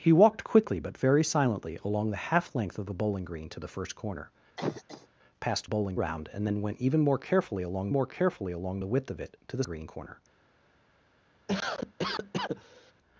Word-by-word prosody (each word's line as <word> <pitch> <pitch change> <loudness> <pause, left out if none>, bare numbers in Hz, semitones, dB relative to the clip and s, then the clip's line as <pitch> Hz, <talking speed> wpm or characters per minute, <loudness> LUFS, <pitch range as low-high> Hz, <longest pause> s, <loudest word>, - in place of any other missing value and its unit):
He 165 - +7
walked 210 +6 +9
quickly 220 -1 +5
but - - -8
very 140 +4 +6
silently 125 - +1
along 105 +1 0
the 100 - -4
half 170 -2 +3
length 105 -6 -2
of 100 - -6
the 100 - -5
bowling 100 -1 -1
green 80 -3 -9
to - - -11
the - - -8
first - - -7
corner, - - -8 1.1
passed - - -1
bowling 105 -3 -1
round, 80 -3 -3
and 105 +1 -2
then 105 -1 0
went 105 +4 -4
even 130 +5 +4
more 140 -3 +4
carefully 185 - +1
along 95 +2 -3
more 135 +2 +2
carefully 130 - 0
along 95 +3 -5
the 95 - -4
width 130 +6 0
of - - -6
it - - -11
to 130 - -7
the 135 - +1
green 80 -9 -6
corner. - - -13
105 Hz, 175 wpm, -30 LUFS, 95-140 Hz, 1.1 s, walked